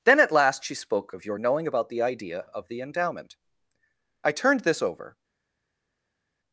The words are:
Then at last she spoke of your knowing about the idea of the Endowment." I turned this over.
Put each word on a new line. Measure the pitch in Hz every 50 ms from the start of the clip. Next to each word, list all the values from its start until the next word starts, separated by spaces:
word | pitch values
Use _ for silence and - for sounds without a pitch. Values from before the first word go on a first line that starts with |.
| _
Then | 240 269 302
at | 285 -
last | 156 151 143 135 - - -
she | - 139
spoke | - - _ 110 101 - -
of | - 92 -
your | 101 101
knowing | 101 113 123 135 156 165
about | 151 127 120 110 -
the | 120 117
idea | 117 127 127 - 107 85 82 92 - - -
of | 104 98
the | _ 120 120
Endowment." | 127 143 147 175 175 170 143 80 - _ - _ _ _ _ _ _ _ _ _ _ _ _ _ _ _ _ _
I | - 147
turned | 147 - - 262 285 247
this | 185 170 156 -
over. | 120 95 80 - - - _ _ _ _ _ _ _ _ _ _ _ _ _ _ _ _ _ _ _ _ _ _ _ _ _ _ _ _